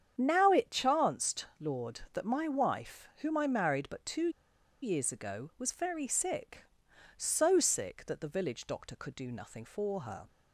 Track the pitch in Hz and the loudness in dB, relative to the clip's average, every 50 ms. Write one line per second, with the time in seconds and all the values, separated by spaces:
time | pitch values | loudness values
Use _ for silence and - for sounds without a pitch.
0 | _ _ _ - 254 277 330 370 392 392 370 269 - _ - - - 262 285 320 | _ _ _ 0 2 4 6 6 8 8 8 8 6 _ -4 2 4 4 4 6
1 | 294 190 131 - - - - - - - _ _ 156 151 135 127 120 117 120 - | 4 2 2 0 -4 -4 -4 -6 -10 -12 _ _ -4 -2 -2 -2 -4 -6 -8 -10
2 | - - - - - 208 247 294 320 311 269 277 254 175 104 120 113 - - - | -16 -6 -6 -4 -2 0 -2 0 -2 -2 2 2 2 2 2 -2 -6 -12 -16 -18
3 | - - _ - - 311 311 302 294 285 254 220 180 156 139 139 143 - - - | -20 -20 _ -6 -4 -2 0 0 0 2 2 2 2 2 2 0 -2 -6 -12 -10
4 | _ - - 320 330 349 - _ _ _ _ _ _ _ _ _ 277 220 180 147 | _ -8 -4 -2 -2 -2 -2 _ _ _ _ _ _ _ _ _ -2 -2 0 0
5 | - - 127 104 - 101 98 107 127 156 _ _ 247 - - - 349 370 349 320 | 0 -2 -6 -6 -8 -8 -8 -8 -10 -12 _ _ -6 -6 -4 -4 -6 -4 -4 -6
6 | 285 233 - - - 370 - - - _ - - - _ _ _ _ _ _ - | -4 -2 -2 -2 -2 -2 -4 -4 -6 _ -20 -20 -20 _ _ _ _ _ _ -20
7 | - - _ - - - - - 311 339 381 349 - - - - 104 92 - - | -20 -20 _ -8 -4 -4 2 4 4 6 6 6 6 4 2 0 -2 -8 -10 -12
8 | - - 151 - - 147 - 190 190 147 113 - - - 131 - - - 160 _ | -8 -8 -6 -6 -6 -4 -4 -2 -2 -2 -4 -6 -6 -8 -8 -8 -8 -14 -14 _
9 | - 143 131 - 131 123 120 104 101 - - 117 113 - - - 208 202 196 190 | -12 -12 -10 -8 -8 -8 -8 -10 -10 -12 -14 -14 -14 -10 -6 -4 -2 -2 -2 -4
10 | 131 110 95 87 - - _ _ _ _ | -6 -8 -10 -10 -12 -16 _ _ _ _